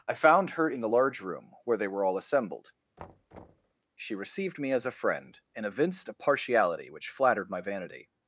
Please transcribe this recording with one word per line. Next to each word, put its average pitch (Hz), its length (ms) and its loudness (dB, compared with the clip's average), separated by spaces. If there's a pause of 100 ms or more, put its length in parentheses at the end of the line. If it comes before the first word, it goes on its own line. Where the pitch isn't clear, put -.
I 117 80 -2
found 170 360 6
her 160 180 0
in 131 120 -4
the 113 80 -2
large 123 320 2
room, 85 340 -10 (120)
where 117 100 2
they 101 120 -2
were 98 180 0
all 95 120 2
assembled. 95 540 -2 (1200)
She - 180 -8
received 175 460 -6
me 135 120 -2
as 127 140 0
a 123 60 -4
friend, 67 480 -4 (160)
and 110 100 -6
evinced 147 420 -2
a 107 60 -12
partiality 98 760 2
which 78 220 -14
flattered 104 400 0
my 92 100 -6
vanity. 90 500 -10 (180)